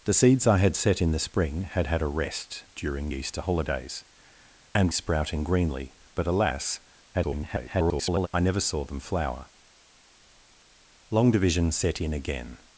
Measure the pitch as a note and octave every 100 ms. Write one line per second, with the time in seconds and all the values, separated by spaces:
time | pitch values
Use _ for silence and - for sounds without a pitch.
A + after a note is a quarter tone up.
0 | - G2+ B2+ C3 A#2+ G2 F#2+ - G#2+ F#2
1 | E2+ D#2 - - D#2 D#2 F#2+ F#2+ E2 E2
2 | D2+ D2+ C#2+ - - - - - D2+ C#2
3 | D2 C#2 C#2 - F#2+ F2 D2 C2 C2 -
4 | - - - - - - _ G#2 F#2 -
5 | - D#2+ D2+ D2+ D2+ F2+ E2+ C2+ C2+ -
6 | - - E2+ F#2 G2 C2 - - _ -
7 | _ F#2 E2 C#2+ D#2 - B1 F#2+ E2+ D2
8 | - F2+ F2+ F2 F#2 F#2+ - D#2 C#2 C#2+
9 | - F2+ D2 B1 - _ _ _ _ _
10 | _ _ _ - _ _ _ _ _ _
11 | _ G#2+ B2 A2 F#2 E2 E2 D#2+ F2+ -
12 | D#2+ D2+ C#2 C2+ A#1 B1 -